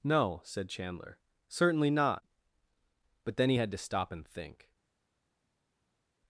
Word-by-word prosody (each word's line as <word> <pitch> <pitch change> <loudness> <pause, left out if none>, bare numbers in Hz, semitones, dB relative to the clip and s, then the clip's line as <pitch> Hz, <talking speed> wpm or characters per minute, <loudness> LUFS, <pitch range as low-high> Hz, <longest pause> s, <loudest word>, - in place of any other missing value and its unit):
No, 140 - +2
said 95 -2 -7
Chandler, 90 -2 -9 0.3
certainly 165 -4 +3
not! 145 -1 +2 1.0
But - - -7
then 130 0 +4
he 130 - +5
had 115 -4 0
to 100 - -6
stop - - -3
and 80 - -11
think. - - -14
130 Hz, 125 wpm, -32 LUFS, 95-145 Hz, 1.0 s, he